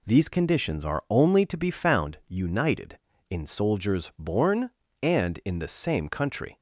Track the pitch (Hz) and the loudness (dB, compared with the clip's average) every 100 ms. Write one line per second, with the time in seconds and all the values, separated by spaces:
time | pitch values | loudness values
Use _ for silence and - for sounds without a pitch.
0 | - 123 160 - 170 170 - 78 76 76 | 6 4 4 0 2 0 0 -4 -2 -4
1 | _ 113 160 196 202 160 180 - 170 117 | _ 4 6 4 2 -2 -4 0 2 2
2 | 76 - _ 92 90 95 151 120 - - | 0 -8 _ -4 -2 0 0 -2 -6 -18
3 | _ _ _ 87 76 - 104 104 101 92 | _ _ _ -8 -6 -2 0 0 0 -2
4 | - - 82 85 175 214 254 _ _ _ | -4 -12 -4 0 2 0 -4 _ _ _
5 | 156 170 87 82 98 87 78 - - 135 | 0 2 0 -4 -6 -6 -4 -4 -2 -2
6 | 76 - 143 - - - | -4 -4 -6 -6 -12 -12